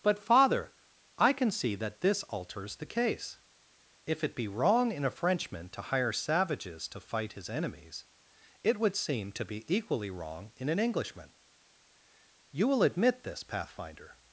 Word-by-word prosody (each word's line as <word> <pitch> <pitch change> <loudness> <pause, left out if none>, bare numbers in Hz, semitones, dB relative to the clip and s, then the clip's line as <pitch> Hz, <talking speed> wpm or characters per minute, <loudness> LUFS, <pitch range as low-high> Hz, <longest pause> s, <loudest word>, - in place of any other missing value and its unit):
"But, 210 0 +5
father, 235 +6 +5 0.4
I - - +7
can 255 -5 +1
see 120 - -1
that 105 0 -6
this 200 +2 +3
alters 100 0 -8
the 155 - -8
case. 235 +7 -1 0.7
If 160 0 -2
it 155 - -1
be 120 -3 -3
wrong 205 - +4
in 145 -9 -3
a 130 - +2
Frenchman 170 - -2
to 100 - -9
hire 130 -3 +1
savages 150 - -1
to - - -12
fight 110 -2 -4
his 100 - -10
enemies, - - -6 0.6
it 230 - +3
would 210 -4 +2
seem 115 - -2
to 120 +2 -4
be 105 +1 -8
equally 125 - -1
wrong 90 +4 -10
in 130 +3 -5
an 165 +5 +1
Englishman. 235 +2 -2 1.2
You - - +2
will 270 -6 +4
admit 250 +6 +4
this, - - -7
Pathfinder?" - - -9
150 Hz, 165 wpm, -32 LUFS, -, 1.2 s, I